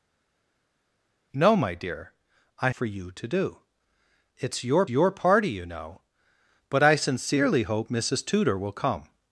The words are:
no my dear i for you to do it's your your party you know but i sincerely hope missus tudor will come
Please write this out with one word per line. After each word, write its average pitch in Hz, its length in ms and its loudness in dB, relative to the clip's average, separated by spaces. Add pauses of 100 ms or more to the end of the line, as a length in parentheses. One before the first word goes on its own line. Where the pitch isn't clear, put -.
(1300)
no 175 220 4
my 104 200 0
dear 85 380 -8 (460)
i 127 140 0
for 123 120 -4
you 95 260 -8
to - 160 -12
do 175 320 -4 (760)
it's - 280 -8
your 147 240 2
your 143 220 2
party 190 380 2
you 92 160 -6
know 82 360 -12 (680)
but 139 120 2
i 151 140 8
sincerely 143 680 0
hope 110 280 -4
missus 120 320 -2
tudor 160 360 0
will 101 160 -6
come 98 340 -4 (240)